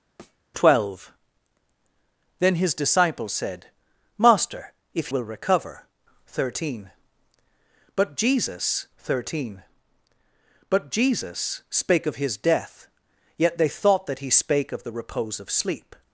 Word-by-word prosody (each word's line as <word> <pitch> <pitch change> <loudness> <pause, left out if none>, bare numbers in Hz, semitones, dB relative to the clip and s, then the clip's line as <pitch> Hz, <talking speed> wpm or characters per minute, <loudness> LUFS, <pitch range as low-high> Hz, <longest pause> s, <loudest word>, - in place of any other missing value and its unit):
Twelve 100 -3 +3 1.3
Then 185 0 +4
his 175 -3 +1
disciples 150 - +2
said,« - - -5 0.5
Master, - - +4 0.2
if - - -3
will 130 -2 -2
recover." 110 -1 -2 0.4
Thirteen 125 - -5 1.1
But 195 +1 0
Jesus 235 - +1
thirteen 120 - -5 1.1
But 195 +1 0
Jesus 265 - -1
spake 170 -3 +2
of 150 - -2
his 135 -7 -3
death: 165 +10 -1 0.5
yet 170 +1 +2
they 160 - +3
thought 190 +3 +2
that 135 -1 -5
he 135 -2 -7
spake 145 +2 +5
of - - -8
the 120 - -8
repose 110 -2 -5
of 100 - -12
sleep. - - -2
145 Hz, 110 wpm, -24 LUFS, 115-185 Hz, 1.3 s, spake